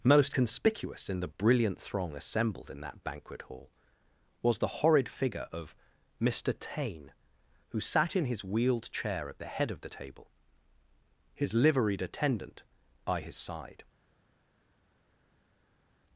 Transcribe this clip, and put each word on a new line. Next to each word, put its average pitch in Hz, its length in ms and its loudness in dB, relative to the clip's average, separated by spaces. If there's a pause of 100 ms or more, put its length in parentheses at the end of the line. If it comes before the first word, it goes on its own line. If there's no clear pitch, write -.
Most 139 320 6
conspicuous - 760 0
in 92 120 -2
the 87 80 -2
brilliant 110 520 2
throng 90 340 -4
assembled - 540 -2
in 71 120 -10
that 73 220 -10
banquet 71 400 -10
hall, 65 280 -14 (720)
was 120 160 2
the - 240 -2
horrid 151 260 4
figure 101 420 -4
of 82 240 -8 (460)
Mister 120 320 2
Taine 87 600 -8 (560)
who 110 120 -2
sat 165 340 2
in 165 120 2
his 120 180 -4
wheeled 117 460 0
chair 82 400 -4
at - 80 -16
the 80 80 -10
head 135 240 -2
of 85 100 -6
the 76 80 -12
table; - 460 -12 (1040)
his 131 180 0
liveried 117 480 4
attendant 104 600 -2 (420)
by 87 160 0
his 82 140 -8
side. - 480 -2 (2250)